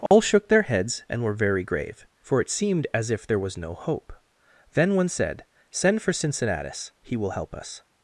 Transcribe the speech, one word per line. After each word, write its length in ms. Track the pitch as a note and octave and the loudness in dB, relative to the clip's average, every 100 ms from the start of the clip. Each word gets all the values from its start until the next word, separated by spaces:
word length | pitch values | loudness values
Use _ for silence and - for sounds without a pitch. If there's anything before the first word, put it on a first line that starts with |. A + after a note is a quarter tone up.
All 180 | G#3 G#3+ | 6 6
shook 280 | - G#3 - | 6 2 6
their 160 | A3 | 2
heads 400 | - G2+ G#2 - - | 4 0 0 -6 -6
and 140 | A#2+ | -2
were 220 | A#2 G#2 | -2 0
very 180 | G2+ F#2+ | 2 2
grave; 460 | F2+ E2 - - - _ | 0 -4 -4 -12 -20 _
for 180 | - C3 | -2 0
it 100 | - | 0
seemed 380 | - G#3 F3 - | -2 0 0 0
as 160 | A2+ A2+ | -4 -2
if 180 | G#2+ - | -4 0
there 120 | G#2+ | -2
was 180 | F#2+ F2+ | -2 -6
no 160 | E2 | -10
hope. 400 | E2+ - D#3 - - _ _ _ _ _ | -8 -6 -6 -8 -20 _ _ _ _ _
Then 240 | - F3+ | 2 2
one 140 | F#3+ F3+ | 2 0
said, 340 | - E2+ - - _ _ | -2 -4 -4 -16 _ _
"Send 300 | - F3+ A3 | 0 2 2
for 120 | - | -2
Cincinnatus. 800 | E3 D#3 - A2+ E2 C#2+ - - _ | -2 -2 -2 -2 -2 -6 -12 -16 _
He 160 | - A#2+ | -6 -4
will 140 | G2 | -2
help 220 | F#2+ D#2+ | -4 -8
us." 280 | - - - _ _ | -10 -14 -18 _ _